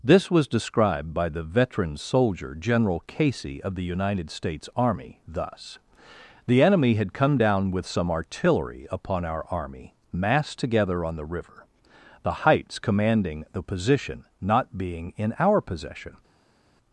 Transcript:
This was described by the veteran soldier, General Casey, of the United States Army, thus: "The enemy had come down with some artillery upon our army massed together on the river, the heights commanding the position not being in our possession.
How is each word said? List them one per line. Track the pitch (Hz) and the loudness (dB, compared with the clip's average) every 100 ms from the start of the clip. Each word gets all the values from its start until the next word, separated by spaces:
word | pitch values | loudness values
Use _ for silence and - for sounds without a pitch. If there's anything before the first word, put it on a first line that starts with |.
This | 117 190 - | 8 6 6
was | 170 143 | 2 2
described | 113 - - 107 73 78 | -2 0 2 2 2 -4
by | 85 85 | -2 -2
the | 78 | -4
veteran | 80 101 127 - 85 | -2 0 0 -2 -4
soldier, | 73 - 131 123 85 65 | -6 0 2 2 0 -10
General | 76 95 117 107 82 | -6 0 2 2 -2
Casey, | - - 151 - 76 69 | -6 0 0 0 -10 -8
of | 101 | -8
the | 92 | -6
United | 90 90 98 101 80 | -4 -2 -2 -4 -6
States | - 101 78 - | -8 -6 -6 -8
Army, | - 123 85 64 - - | -2 -2 -2 -10 -20 -10
thus: | 82 - - - - _ _ - - - - - | -8 -8 -12 -20 -20 _ _ -20 -20 -20 -12 2
"The | 123 | 6
enemy | 160 202 123 | 6 6 6
had | 107 98 | 4 0
come | - 139 | 0 2
down | 139 110 98 98 | 4 4 4 2
with | 92 - | -2 -2
some | - 87 | -2 0
artillery | 82 - - 175 123 62 62 69 | -2 -4 -2 2 2 -2 -10 -10
upon | - - 92 | -10 -4 -4
our | 85 80 - | -2 -6 -4
army | 87 69 65 - _ _ | -6 -6 -12 -18 _ _
massed | 87 98 143 147 - | -2 2 2 0 -6
together | 135 113 98 87 | 0 2 2 0
on | 82 80 | -2 -6
the | |
river, | 76 82 - - - _ _ - - - | -6 -8 -10 -20 -20 _ _ -20 -20 -6
the | - - | -4 2
heights | 156 127 - - | 4 4 0 -6
commanding | - 101 107 113 87 76 78 | 0 2 4 2 0 -6 -8
the | - | -10
position | - 92 98 139 - 62 - _ | -6 -4 0 0 0 -12 -16 _
not | 95 113 - 95 | 0 0 0 -6
being | 92 82 82 | -6 -6 -10
in | - 107 - | -4 -4 0
our | 180 208 | 2 2
possession. | - 85 71 71 - - _ _ _ _ _ _ _ | 0 -8 -8 -14 -16 -18 _ _ _ _ _ _ _